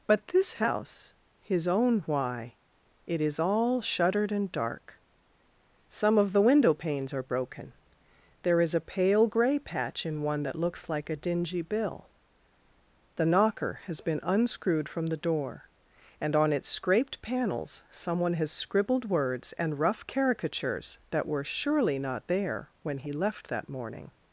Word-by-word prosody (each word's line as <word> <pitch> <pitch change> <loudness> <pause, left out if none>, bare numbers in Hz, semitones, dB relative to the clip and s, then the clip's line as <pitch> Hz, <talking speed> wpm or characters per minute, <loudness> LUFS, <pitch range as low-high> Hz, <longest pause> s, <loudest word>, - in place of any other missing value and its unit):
But 210 0 +4
this 370 +1 +3
house, - - -3 0.3
his 180 -4 -1
own 220 +3 +3
why, 125 -6 -2 0.5
it 165 -2 -1
is 150 0 -1
all 225 +9 +2
shuttered 205 +2 +1
and 200 -2 -1
dark; 115 0 -5 0.9
some 215 +1 +3
of 200 -2 +4
the 200 - +6
window 245 - +7
panes 145 -4 -4
are 135 -1 -3
broken; 125 0 -5 0.7
there 170 -1 +4
is 170 -1 +2
a 165 - +2
pale 195 +6 +4
grey 240 +6 +3
patch 285 - -4
in 155 -2 -4
one 150 0 -1
that 140 -1 -4
looks 175 +1 -3
like 150 0 -3
a - - -1
dingy 175 +2 -2
bill; 210 +6 -4 1.1
the 160 - +2
knocker 205 +6 +3
has 170 -5 -7
been 160 -2 -1
unscrewed 190 -6 +1
from 165 -1 -4
the 160 0 -2
door, 155 -3 -3 0.5
and 150 0 -1
on 155 0 +5
its 145 -2 -1
scraped 205 +9 +1
panels 250 -2 -3
someone 175 0 -1
has 160 -3 -1
scribbled 225 +9 +1
words 135 - -1
and 160 -3 -2
rough 170 +8 0
caricatures 270 - -1
that - - 0
were 150 -3 -2
surely 270 - +1
not 130 -4 -5
there 185 +2 -2
when 145 -3 -4
he 145 +2 -8
left 195 +9 -3
that - - -4
morning. 120 -4 -9
175 Hz, 155 wpm, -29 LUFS, 150-210 Hz, 1.1 s, window